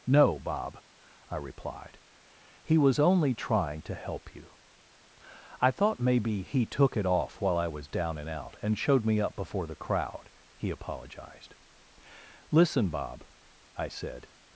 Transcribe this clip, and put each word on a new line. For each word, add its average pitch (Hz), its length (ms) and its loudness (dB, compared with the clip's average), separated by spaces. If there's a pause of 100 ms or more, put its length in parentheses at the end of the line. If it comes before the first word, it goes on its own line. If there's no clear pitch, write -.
"No, 131 320 6
Bob," 71 420 -6 (480)
I - 60 -6
replied, - 640 -10 (640)
"he 160 140 4
was 139 200 6
only 156 380 4
trying 80 480 -2
to - 100 -8
help - 400 -8
you." - 160 -16 (1080)
"I 131 100 4
thought 208 300 0
maybe 113 420 2
he 120 240 0
took - 320 2
it 98 80 0
off 90 340 0
while 95 180 2
I 85 100 0
was 73 200 -6
down 82 300 -2
and 76 100 -8
out - 360 -8
and 107 140 0
showed 135 280 2
me 107 160 2
up 98 140 -2
before 92 320 -4
the 78 80 -10
crowd," - 560 -4 (240)
he 98 160 -4
apologized. - 800 -12 (960)
"Listen, 151 400 4
Bob," 65 340 -6 (540)
I 82 120 -4
said. 64 380 -10 (280)